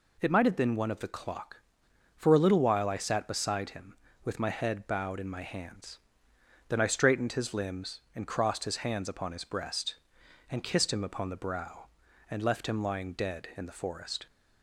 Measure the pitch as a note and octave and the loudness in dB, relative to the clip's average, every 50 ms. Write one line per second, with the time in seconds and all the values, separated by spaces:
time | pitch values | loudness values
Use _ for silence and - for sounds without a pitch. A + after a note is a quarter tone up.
0 | _ _ _ - - D#3 E3 G#3 A#3+ B3 F3+ - C3 A#2+ A#2 G#2+ A2 A2 G#2+ - | _ _ _ -2 0 4 6 6 6 6 4 4 2 4 4 2 0 0 -2 -4
1 | - - - - - - F2 - - - - - _ _ _ _ _ _ _ _ | -6 -8 -8 -8 -6 -6 -8 -8 -10 -14 -18 -20 _ _ _ _ _ _ _ _
2 | _ _ _ _ - D#3+ D#3 D3+ D#3+ F#3+ G#3 F3 C3+ A#2 G#2+ G2+ G2+ G2+ G2 F#2+ | _ _ _ _ 6 8 8 8 8 6 6 6 6 4 4 4 2 0 -2 -2
3 | - - A2 G#2+ - - - - - G#2+ G#2 G2 G2 F#2+ - F#2 F#2 F#2+ - _ | 0 0 0 0 0 -2 -4 -2 0 0 0 -2 -2 -6 -10 -14 -16 -18 -20 _
4 | _ - _ _ - B2 G#2+ - A2+ G#2+ F#2+ - - A2+ A2 G2+ G2 - A2 G2 | _ -20 _ _ -6 -6 -2 0 -2 -2 0 0 -2 -2 -2 -4 -4 -4 -2 -2
5 | F#2+ F#2+ F#2+ G2 F#2+ F#2+ F#2 F2+ F2+ - - F#2+ E2+ E2+ - - - - - - | -2 -4 -4 -6 -6 -6 -6 -8 -8 -8 -10 -10 -10 -10 -14 -16 -18 -18 -18 -18
6 | _ _ _ _ _ _ _ _ _ _ - _ _ _ A#2 A2+ A2 G#2 - - | _ _ _ _ _ _ _ _ _ _ -20 _ _ _ 2 2 4 2 4 6
7 | - C3 C3 A#2+ B2 A#2 - C3 A#2+ - - G#2 G2 F#2+ F#2 F#2 F#2+ - - - | 6 6 6 6 2 -2 -2 -2 -4 -2 -2 -4 -4 -2 -6 -6 -8 -10 -12 -14
8 | _ _ _ A#2 G2+ - - - A2+ G#2+ G2+ - - G#2 - - - A#2+ A2+ G2+ | _ _ _ -10 -8 -4 0 2 2 2 0 -2 -4 -4 -4 -2 -2 -2 -2 -2
9 | F#2+ G2+ F#2 - F#2+ F2 E2+ E2+ - _ - G2 D#2 D2 - - - - - _ | -4 -6 -6 -6 -6 -6 -6 -8 -8 _ -4 -4 -4 -4 -6 -4 -4 -6 -8 _
10 | _ _ _ - - - - - _ - B2+ A#2+ - - - F3 - - - G#2 | _ _ _ -20 -20 -20 -20 -20 _ -6 -6 -6 -4 0 0 0 2 2 0 -2
11 | G2+ F#2 - - A2+ F#2+ F#2 F#2+ - F#2 F#2 F2+ E2 - - - - - _ _ | -4 -4 -4 -4 -4 -4 -4 -4 -4 -4 -4 -4 -6 -8 -14 -18 -20 -20 _ _
12 | _ _ _ _ - - A#2 G#2 G#2+ A#2 A2+ - - - A2+ A2 G#2 G2+ G2 F#2+ | _ _ _ _ -12 -8 -6 0 0 0 0 0 -2 -2 -2 0 0 0 -2 -2
13 | F#2+ F#2 F2 - G#2 F#2+ F2 D#2+ - - - - F#2 E2+ - - - F#2 E2 E2+ | -4 -6 -4 -2 -2 -2 -2 -6 -10 -12 -10 -10 -10 -10 -8 -6 -6 -6 -6 -8
14 | - - - - - - _ _ _ _ _ _ | -10 -8 -10 -10 -10 -12 _ _ _ _ _ _